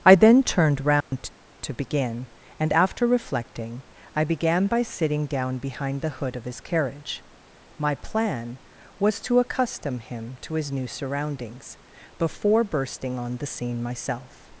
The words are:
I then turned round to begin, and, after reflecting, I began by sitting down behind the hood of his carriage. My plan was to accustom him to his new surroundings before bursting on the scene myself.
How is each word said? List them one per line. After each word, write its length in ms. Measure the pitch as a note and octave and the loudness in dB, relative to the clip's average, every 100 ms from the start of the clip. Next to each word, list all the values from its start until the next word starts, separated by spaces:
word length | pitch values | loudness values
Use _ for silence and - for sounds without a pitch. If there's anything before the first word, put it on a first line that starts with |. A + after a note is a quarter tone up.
I 120 | F#3 | 10
then 260 | F#3+ A3 B3+ | 10 10 8
turned 420 | - - D#3+ C#3 | 6 4 4 4
round 460 | C#3 D3 - C3 - - - - | 2 2 0 -8 -8 -16 -20 -14
to 120 | - | -10
begin, 540 | C3+ C3+ D3 B2 A#2 B2+ - - - | -6 -2 -2 -2 -4 -10 -16 -20 -4
and, 140 | D#3+ | 0
after 320 | D3+ F#3 - | 4 2 2
reflecting, 800 | A#3+ A#3+ - B2+ - - A2+ A#2+ - - - | 0 0 0 -4 -4 -8 -8 -8 -14 -20 -6
I 80 | D3+ | -2
began 420 | D#3 D#3+ E3 F3 | 0 0 2 2
by 160 | G3 A#3 | 2 0
sitting 460 | A#3+ - D#3 D3+ D3 | -2 -2 0 0 0
down 320 | C#3 B2+ B2+ | -2 -2 -4
behind 420 | C3+ B2+ C#3 C#3 | -6 -4 -4 -2
the 80 | D#3 | -4
hood 260 | - C3 | -4 -6
of 100 | B2 | -4
his 140 | B2 B2 | -10 -12
carriage. 640 | - E3 C3 C#3+ - - - - - - - - | -4 -2 -2 -6 -12 -12 -14 -20 -20 -20 -20 -4
My 180 | D3 | -4
plan 640 | C#3+ - A3 A3 B2 A#2 B2+ - - - - | -2 -4 -2 -2 -2 -6 -12 -16 -20 -20 0
was 240 | G3+ - | 0 0
to 180 | - B3 | 2 2
accustom 600 | B3 - B3+ - C#3+ B2+ | 2 -2 -2 -2 -6 -6
him 380 | - A#2+ A2+ C3 | -6 -10 -8 -12
to 140 | - | -4
his 160 | D#3+ D3 | -4 -2
new 160 | C3+ B2+ | -4 -4
surroundings 920 | - C3+ C#3+ D3+ C#3 A2+ B2+ - - - - - - | -6 -6 -4 -4 -6 -8 -12 -18 -20 -20 -20 -20 -4
before 460 | E3 - G#3 A3 | -4 0 2 2
bursting 560 | A3 D3 C3 - B2+ B2+ | 2 -2 -4 -6 -6 -4
on 180 | A#2+ B2 | -4 -6
the 80 | |
scene 360 | C#3+ - B2 A#2+ | -8 -6 -4 -4
myself. 680 | A#2+ B2 - B2 C3+ - - - | -6 -6 -6 -6 -8 -20 -20 -20